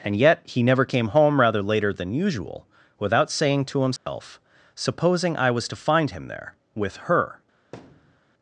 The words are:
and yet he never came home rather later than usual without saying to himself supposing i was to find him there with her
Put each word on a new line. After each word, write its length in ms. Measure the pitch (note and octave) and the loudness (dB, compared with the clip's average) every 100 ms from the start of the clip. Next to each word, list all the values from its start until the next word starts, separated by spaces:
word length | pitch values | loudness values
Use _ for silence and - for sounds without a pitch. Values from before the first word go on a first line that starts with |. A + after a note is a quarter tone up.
and 140 | G#2 G2+ | -2 4
yet 240 | C#3+ E3+ | 4 4
he 200 | - B2+ | -2 0
never 220 | A#2+ C3 | 4 4
came 240 | B2+ C3 A2+ | 2 0 2
home 300 | D3+ D3 D3 | 4 4 4
rather 220 | A#2 G#2+ | 2 2
later 320 | G2 G#2+ G2+ | 0 0 0
than 200 | F#2 F2+ | -2 -6
usual 520 | B2+ G3+ B2 A#1 G1+ - _ _ _ | -2 -2 -4 -8 -14 -18 _ _ _
without 340 | G2+ A#2 D3+ | 0 0 0
saying 340 | - D3 C#3+ | 0 0 0
to 180 | C3+ C#3 | -2 -2
himself 560 | C3 B2 - B1+ - - _ _ _ | -2 -2 -8 -12 -14 -20 _ _ _
supposing 640 | - - - E3+ F3 F3 C#3+ | -6 -6 0 0 2 -2 0
i 140 | B2+ | 0
was 160 | A#2+ - | 0 -4
to 80 | |
find 360 | G#2+ - D#3+ D3+ | -6 0 2 0
him 160 | F2 B1+ | -6 -12
there 280 | G1+ - _ _ | -14 -14 _ _
with 200 | G#2+ G2 - - | -6 -6 -6 -2
her 340 | E3+ - - _ _ _ - - _ _ _ _ _ | 0 0 -10 _ _ _ -20 -20 _ _ _ _ _